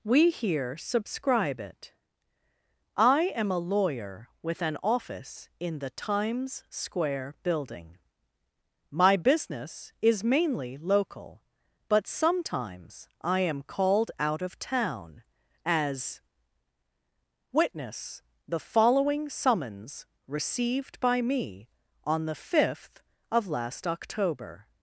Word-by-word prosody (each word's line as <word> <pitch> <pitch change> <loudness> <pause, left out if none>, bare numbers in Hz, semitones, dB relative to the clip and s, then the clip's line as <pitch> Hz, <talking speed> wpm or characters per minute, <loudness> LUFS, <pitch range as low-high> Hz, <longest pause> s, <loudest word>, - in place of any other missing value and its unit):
We 285 +10 +7
here 155 - -2
subscribe 225 - 0
it: 100 -4 -12 1.0
I 265 +9 +7
am 215 -4 0
a 180 - +1
lawyer 140 - -2
with 165 +1 -3
an 155 -3 -1
office 225 - -3
in 170 -2 -4
the 135 -2 -6
Times 220 - -2
Square 140 -5 -3
Building. 130 - -4 0.9
My 185 +6 +7
business 265 - 0
is 225 -3 +4
mainly 250 - +1
local, 195 +7 -1 0.4
but 210 -1 +4
sometimes 125 - -2
I 185 +2 +1
am 150 -6 -1
called 195 +8 +2
out 150 +2 0
of 185 0 -5
town, 120 - -3 0.4
as 145 -6 0 1.3
witness - - -1 0.2
the 165 - -2
following 275 +6 +4
summons 140 - -1 0.2
received 245 - -2
by 245 -1 +3
me 235 - -2 0.4
on 160 +2 0
the 155 -1 -4
fifth 320 -4 0 0.3
of 230 -5 +2
last 120 0 -4
October. 170 - -3
180 Hz, 105 wpm, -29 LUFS, 140-235 Hz, 1.3 s, We